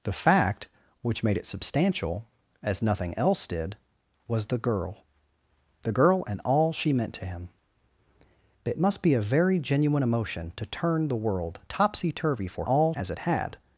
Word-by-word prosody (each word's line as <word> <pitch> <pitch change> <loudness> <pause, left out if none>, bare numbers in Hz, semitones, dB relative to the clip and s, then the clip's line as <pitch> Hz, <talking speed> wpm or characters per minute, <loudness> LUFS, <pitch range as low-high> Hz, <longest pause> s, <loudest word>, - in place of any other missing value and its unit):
The - - -3
fact - - +3 0.3
which 115 -2 -3
made 105 -2 +2
it - - -6
substantial, 105 - 0 0.4
as 100 -3 0
nothing 100 -6 -1
else 190 -1 +3
did, 85 +3 -5 0.5
was 110 -3 -2
the 125 - -1
girl 115 -4 -3 0.8
the 115 - -1
girl 180 - +5
and 100 -2 -5
all 155 +5 +4
she 155 -2 0
meant 120 -4 -1
to - - -9
him. 90 -1 -10 1.2
It - - -3
must 195 +5 +1
be 165 -7 +4
a 120 - +1
very 165 - +3
genuine 145 -1 +2
emotion 110 -9 -2
to 110 - -7
turn 160 +4 -1
the 130 - -1
world 95 -7 -3
topsy 195 -4 +3
turvy 140 - -2
for 90 - -7
all 155 +6 +4
as 95 -2 -3
it - - -6
had. - - -2
120 Hz, 170 wpm, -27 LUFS, 100-160 Hz, 1.2 s, girl